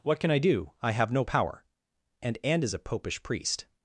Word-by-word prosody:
"What 155 0 +2
can 165 0 +2
I 145 - +5
do? 185 +6 +2
I 115 - +1
have 115 0 +2
no 135 0 +2
power. - - 0 0.6
And 120 -2 -3
and 160 +2 +3
is 110 -6 0
a 95 - -5
popish - - -5
priest! - - -2
135 Hz, 220 wpm, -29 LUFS, 115-155 Hz, 0.6 s, I